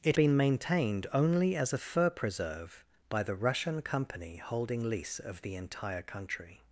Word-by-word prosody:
It 155 -1 +4
been 150 -2 +6
maintained 140 - +3
only 175 +6 +4
as 130 -5 +1
a 135 - +1
fur 170 +6 +3
preserve 85 - -5 0.2
by 110 -1 0
the 100 -1 -4
Russian 130 - +1
company 90 - -5
holding 115 +2 -3
lease 105 -9 -3
of 90 - -10
the 100 - -7
entire 90 0 -6
country. 90 -2 -8
115 Hz, 160 wpm, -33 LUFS, 95-145 Hz, 0.2 s, been